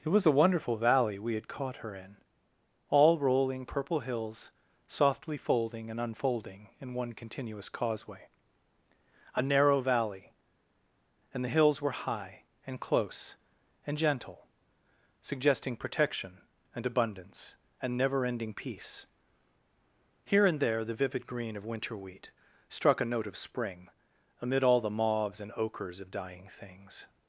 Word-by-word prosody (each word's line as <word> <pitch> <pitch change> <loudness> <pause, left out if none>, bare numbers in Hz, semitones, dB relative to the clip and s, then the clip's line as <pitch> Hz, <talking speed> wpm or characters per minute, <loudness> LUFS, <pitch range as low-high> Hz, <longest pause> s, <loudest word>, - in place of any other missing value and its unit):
It 155 - -2
was 200 +2 +5
a 155 - +9
wonderful 150 -5 +4
valley 115 -3 +4
we 115 +2 -2
had 110 - -6
caught 135 -2 -6
her 110 -2 -9
in, 95 +1 -14 0.7
all 155 +3 +7
rolling 130 -1 +1
purple 145 +3 -2
hills 115 -4 -5 0.4
softly 145 +2 +1
folding 115 -3 -1
and 115 +1 -5
unfolding 115 -4 -3
in 125 -2 -9
one 120 -1 -4
continuous 110 -2 -6
causeway; 115 -3 -5 1.1
a 125 - +2
narrow 140 +1 +5
valley, 115 -7 -1 1.0
and 125 - -3
the 125 - -2
hills 150 +1 +5
were 145 -2 -2
high - - -6 0.2
and - - -7
close - - -1 0.5
and 150 +1 -3
gentle, 150 -6 -1 0.7
suggesting 135 -2 +1
protection - - -1 0.3
and - - -4
abundance 115 -7 -3 0.3
and 125 -1 -2
never 135 0 +2
ending 115 -3 -3
peace. - - -8 1.2
Here 200 0 +6
and 155 -6 +2
there 115 -3 +1
the 115 0 -4
vivid 135 +2 -1
green 115 -3 -5
of 100 - -9
Winter 115 0 -5
wheat 95 -1 -13 0.4
struck - - +4
a 120 -1 0
note 115 -3 -1
of 95 -4 -8
Spring 90 -2 -4 0.5
amid 130 +2 +1
all 125 -1 +7
the 105 -2 -3
mauves 110 -2 0
and 105 +1 -9
ochres 105 -5 -4
of 95 -1 -13
dying 95 -1 -8
things. 95 0 -14
120 Hz, 145 wpm, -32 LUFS, 110-135 Hz, 1.2 s, a